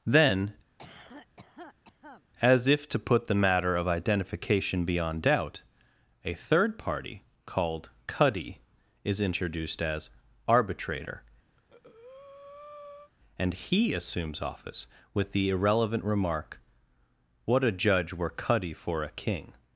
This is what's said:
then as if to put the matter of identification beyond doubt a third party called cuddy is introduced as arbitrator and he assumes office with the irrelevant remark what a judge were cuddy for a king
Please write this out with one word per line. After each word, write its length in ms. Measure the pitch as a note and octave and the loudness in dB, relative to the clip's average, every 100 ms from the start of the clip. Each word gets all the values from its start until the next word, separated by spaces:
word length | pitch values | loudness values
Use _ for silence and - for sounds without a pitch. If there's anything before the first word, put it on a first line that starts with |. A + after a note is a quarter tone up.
then 500 | - C#3 C#3+ F#2+ G#2 - _ _ - - - C4+ - - - - E4 _ - _ D4 A#3+ _ _ | 4 4 6 4 -2 -6 _ _ -20 -20 -20 -20 -20 -20 -20 -18 -18 _ -20 _ -20 -20 _ _
as 260 | B2 B2+ A#2+ | 4 4 4
if 200 | C#3+ - | 2 0
to 100 | A2+ | -4
put 280 | - A#2 - | 2 2 4
the 60 | |
matter 420 | G2+ G2 F#2 F2+ F2 | 2 4 4 2 2
of 120 | F2 | 2
identification 960 | E2+ E2+ G#2 F#2 F#2+ - G2+ - F#2 | 0 2 0 0 -8 0 0 2 0
beyond 380 | F2 F2 E2 D#2+ | 0 0 -2 0
doubt 400 | C3 C#3+ D2+ - _ _ _ _ _ _ | 0 0 -2 -10 _ _ _ _ _ _
a 100 | F2+ | -8
third 440 | E2+ - D#3+ A3 G#3+ | -8 2 2 2 -2
party 460 | - C#2+ - G2+ _ _ - | -6 -6 -8 -14 _ _ -4
called 440 | - E2+ D#2+ - _ - | 0 0 -4 -10 _ -12
cuddy 520 | - C#3+ G2+ B1 - _ _ _ _ G2+ | 4 4 4 -10 -14 _ _ _ _ -4
is 160 | G2+ | 0
introduced 600 | G2+ F2+ F2 D#2+ D#2+ - | 0 0 -2 -2 -6 -4
as 280 | D#2+ D#2 - - _ _ - | -4 -4 -8 -16 _ _ 4
arbitrator 760 | A#2+ G#2 F2 - D2 - - - _ _ _ _ - C5+ A4 A#4+ C5+ C#5 C#5 C#5+ C#5+ D5 D5 C#5+ C#5+ D5 _ _ - | 4 4 -4 -6 -6 -8 -12 -16 _ _ _ _ -20 -20 -20 -20 -20 -20 -20 -20 -18 -18 -18 -18 -20 -20 _ _ -6
and 140 | F#2 | -6
he 400 | F2 - F#3+ A3+ | -6 -4 -2 -2
assumes 480 | F#2 - F2+ D#2+ D2+ | -4 -6 -6 -6 -6
office 480 | C#2+ - - - - - _ | -8 -8 -14 -12 -14 -20 _
with 200 | G#2 G2 | -4 -2
the 180 | G2+ F#2+ | 0 0
irrelevant 540 | F#2+ G2+ A2 A2 A2 | 2 2 2 2 -2
remark 580 | G2+ G#2 F2+ D#2 - - _ _ _ _ _ _ _ _ | -2 0 0 -2 -6 -20 _ _ _ _ _ _ _ _
what 180 | - B2+ | 0 2
a 100 | B2+ | 2
judge 420 | F#2 G#2+ F#2 E2 | 2 2 2 2
were 160 | E2+ E2+ | -4 -4
cuddy 420 | - - A#2 F2+ | -4 0 0 0
for 320 | D2+ - D#2+ | -6 -4 -4
a 60 | D2+ | -4
king 420 | - - F2 D#2 - _ | -6 -6 -6 -8 -20 _